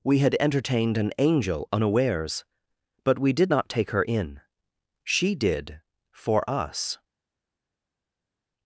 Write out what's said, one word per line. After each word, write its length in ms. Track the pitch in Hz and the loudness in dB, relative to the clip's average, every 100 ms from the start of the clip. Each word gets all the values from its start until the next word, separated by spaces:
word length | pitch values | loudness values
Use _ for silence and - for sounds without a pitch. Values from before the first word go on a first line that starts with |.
We 160 | 131 139 | 2 4
had 160 | 139 117 | 4 2
entertained 580 | 143 139 120 120 113 110 | 0 0 0 0 0 0
an 140 | 104 - | -2 0
angel 480 | 147 160 95 78 - | 2 2 0 -4 -2
unawares, 720 | 107 110 107 131 85 78 - _ _ _ _ _ _ | 0 2 2 0 -2 -4 -8 _ _ _ _ _ _
but 160 | - 127 | 0 2
we 140 | 135 | 2
did 200 | 131 190 | 2 2
not 200 | 139 - | 0 0
take 220 | 120 104 | -4 0
her 120 | 104 | 0
in. 400 | - 113 78 71 _ _ _ _ _ _ | 0 -2 -2 -8 _ _ _ _ _ _
She 300 | - - 185 | -6 -2 -2
did 460 | 175 101 76 73 73 _ _ _ | 0 0 0 -6 -18 _ _ _
for 380 | - - 107 - | -10 0 0 0
us. 500 | 135 78 - - - _ _ _ _ _ _ _ _ _ _ _ _ _ _ _ _ | -4 -4 -8 -10 -12 _ _ _ _ _ _ _ _ _ _ _ _ _ _ _ _